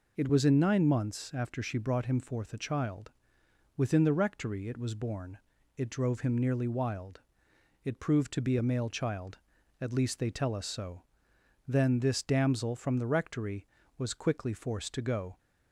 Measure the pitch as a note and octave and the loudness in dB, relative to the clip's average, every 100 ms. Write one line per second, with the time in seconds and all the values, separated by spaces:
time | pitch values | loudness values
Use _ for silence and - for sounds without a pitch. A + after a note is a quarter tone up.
0 | _ - C#3 C#3 C#3+ C#3 F3 G3+ D3+ C3 | _ -6 2 4 8 6 6 6 6 4
1 | G#2+ - - C3+ A#2+ - - B2 A#2 B2 | 0 -6 -8 -6 -4 -6 -4 -4 0 -2
2 | A#2 B2+ - A#2+ G#2 A2+ - D3 A#2 F#2+ | 0 -2 -2 -8 -8 -10 -4 -2 -2 -6
3 | A2 _ _ _ _ _ _ - C3 D#3 | -16 _ _ _ _ _ _ -2 2 4
4 | D#3 D3 G3+ - A#2 G2+ G2+ A#2 A#2+ G#2+ | 4 4 0 -2 -6 -4 -6 -6 -6 -4
5 | A#2+ G2+ F2+ G2 _ _ _ - B2 - | -6 -6 -10 -14 _ _ _ -8 -6 -2
6 | B2+ A#2+ B2+ A#2+ B2+ B2 A#2+ A#2 B2 G2 | 0 0 0 2 2 0 -2 -2 -2 -4
7 | F#2+ G2 _ _ _ _ _ _ C#3 B2 | -10 -18 _ _ _ _ _ _ -8 -4
8 | - D3+ C3+ - B2 B2 A#2+ B2 A#2 - | 2 2 2 -2 0 2 2 0 -2 -4
9 | A#2+ G2+ F#2 - _ _ _ _ B2 B2 | -4 -4 -8 -16 _ _ _ _ -4 0
10 | B2+ - A#2+ - C3 G#2 - - F#2 F2 | 0 0 -4 0 -2 -2 -6 -8 -8 -10
11 | _ _ _ _ _ _ - C3+ C3 B2 | _ _ _ _ _ _ -2 2 4 4
12 | C3 B2 - C3+ C3+ B2 A#2+ A#2+ - B2+ | 2 0 0 2 4 2 -2 -4 -2 -2
13 | A#2+ D#3 - - G#2 G2+ _ _ _ - | 2 0 -2 -6 -6 -6 _ _ _ -8
14 | B2+ - - D3+ B2 G#2+ B2+ G#2+ - - | -8 -2 -2 0 -4 -6 -6 -6 -6 -6
15 | A#2 A2+ F#2 - _ _ _ | -4 -4 -6 -14 _ _ _